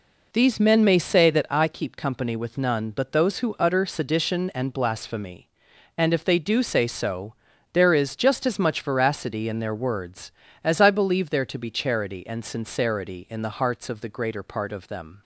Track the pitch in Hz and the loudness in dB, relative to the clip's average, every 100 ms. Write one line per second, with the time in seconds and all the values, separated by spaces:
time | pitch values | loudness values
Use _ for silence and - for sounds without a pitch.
0 | _ _ _ 226 254 - 214 220 214 185 | _ _ _ 2 2 4 4 6 6 4
1 | - 190 165 151 - 147 160 - 131 - | 4 6 6 4 0 0 0 -2 -8 -4
2 | 143 127 120 113 117 - 131 113 110 107 | -6 -2 -4 -4 -6 -4 -2 -2 -4 -4
3 | 131 156 180 - 240 - 170 185 190 - | -2 2 0 0 -6 0 0 2 -2 -4
4 | 139 160 - 175 185 131 131 131 120 110 | -2 0 0 -2 -2 -4 -4 0 -2 -2
5 | - 110 98 90 _ _ _ _ _ - | -6 -6 -6 -12 _ _ _ _ _ -2
6 | 165 165 - 175 156 226 247 143 120 - | 0 2 2 0 2 0 2 0 0 -2
7 | 110 90 104 _ _ _ _ 175 180 156 | -4 -4 -10 _ _ _ _ 2 4 4
8 | 143 - 254 262 262 202 175 - - 131 | 0 2 0 2 -2 0 -2 -2 -2 2
9 | 131 147 120 110 110 110 110 107 127 107 | 2 0 -6 -4 -4 -4 -4 -2 -2 -4
10 | 90 - - _ _ _ 160 165 208 202 | -6 -14 -20 _ _ _ -2 6 4 6
11 | 196 185 165 143 127 127 117 - 139 113 | 0 0 0 -2 -2 -6 -8 -4 -2 -2
12 | 101 95 - 113 - 117 110 - 120 107 | -2 -8 -8 -8 -6 -8 -6 -2 0 -2
13 | 92 92 - 110 110 - 127 123 - 110 | -6 -10 -10 -6 -6 -2 -2 -2 -8 -8
14 | 110 113 113 101 95 107 101 101 - 98 | -8 -6 -4 -6 -8 -6 -6 -8 -10 -12
15 | 80 101 | -12 -16